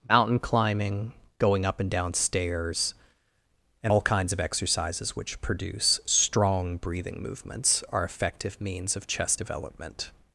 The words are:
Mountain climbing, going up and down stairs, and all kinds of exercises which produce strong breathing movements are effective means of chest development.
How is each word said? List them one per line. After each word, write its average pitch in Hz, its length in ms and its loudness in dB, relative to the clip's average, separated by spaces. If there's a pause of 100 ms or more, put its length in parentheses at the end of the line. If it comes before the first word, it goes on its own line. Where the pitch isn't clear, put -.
Mountain 117 300 6
climbing, 104 720 0 (260)
going 98 260 4
up 95 140 0
and 98 100 0
down 90 240 0
stairs, 85 800 -2 (880)
and 107 100 4
all 104 100 8
kinds 95 320 2
of 92 80 -2
exercises - 760 -4
which - 260 -8
produce 92 640 0
strong 95 720 2
breathing 87 440 -6
movements - 680 -2
are 90 140 2
effective - 560 -4
means 92 360 -4
of 98 100 -10
chest - 320 -2
development. - 760 -8 (240)